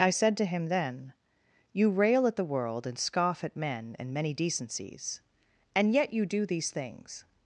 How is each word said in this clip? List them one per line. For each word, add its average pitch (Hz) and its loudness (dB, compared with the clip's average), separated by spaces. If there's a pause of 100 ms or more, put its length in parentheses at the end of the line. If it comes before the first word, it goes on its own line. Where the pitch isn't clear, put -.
I 185 6
said 220 4
to - 2
him 170 -2
then, 135 -2 (600)
"You 208 4
rail 220 4
at 226 2
the 196 -2
world 123 -2
and 123 -6
scoff 175 0
at 160 -6
men 117 -6
and 127 -6
many 151 -2
decencies, - -6 (540)
and 214 4
yet 285 2
you 220 0
do 202 0
these 165 -2
things!" - -10 (220)